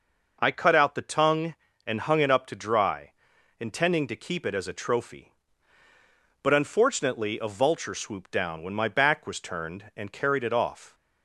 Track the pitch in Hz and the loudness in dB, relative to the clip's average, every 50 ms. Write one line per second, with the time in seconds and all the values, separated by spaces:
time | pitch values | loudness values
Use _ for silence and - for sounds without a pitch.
0 | _ _ _ _ _ _ _ _ 120 135 - - - 180 160 156 143 135 _ 123 | _ _ _ _ _ _ _ _ 0 0 0 4 4 6 8 8 6 4 _ -6
1 | - - - 156 156 156 156 160 160 165 156 _ _ _ _ _ _ 113 110 110 | -10 -4 0 2 4 4 4 0 -2 -6 -8 _ _ _ _ _ _ -6 -6 -4
2 | - 151 156 156 147 135 135 127 - - 117 98 92 107 117 110 98 87 78 73 | 0 2 2 2 4 4 4 2 2 -4 -14 -10 -4 0 2 2 2 2 0 -4
3 | 73 - _ _ _ _ _ _ _ _ _ _ 117 110 - - 165 180 175 160 | -10 -20 _ _ _ _ _ _ _ _ _ _ -10 -10 -2 -2 0 0 2 0
4 | 147 120 113 - - - 175 170 - 107 95 98 87 92 82 - - - 123 120 | -2 -4 -6 -10 -6 -6 -6 -4 -4 -4 -4 -4 -6 -6 -12 -8 -2 -2 -2 -2
5 | 113 - - 69 - _ _ _ _ _ _ _ _ _ _ _ _ _ _ _ | -2 -8 -20 -20 -20 _ _ _ _ _ _ _ _ _ _ _ _ _ _ _
6 | _ _ _ _ _ _ _ _ - 135 143 147 143 - - 139 - - - - | _ _ _ _ _ _ _ _ 2 2 4 4 2 0 2 2 2 2 2 0
7 | 151 131 123 117 110 104 110 107 113 107 101 98 131 151 165 - - 113 92 - | -2 -2 -2 -2 -4 -4 -4 -4 -6 -8 0 2 2 2 2 -2 -6 -10 -10 -10
8 | - - 107 95 - - - 101 92 85 80 80 80 92 98 107 110 110 101 139 | -10 -8 -10 -10 -10 -4 -4 -2 -2 -2 -6 -8 -8 -6 -4 -2 -2 -2 2 2
9 | 139 143 156 - _ 104 90 - - - 92 85 82 80 87 101 - - _ - | 2 2 2 0 _ -12 -12 -10 -10 -8 -8 -6 -6 -8 -10 -12 -14 -16 _ -12
10 | 104 104 - - - 139 139 135 120 113 117 120 104 76 - - - - _ _ | -12 -12 -8 -4 -2 -2 0 -2 -2 -2 0 0 0 -2 -4 -12 -20 -20 _ _
11 | _ _ _ _ | _ _ _ _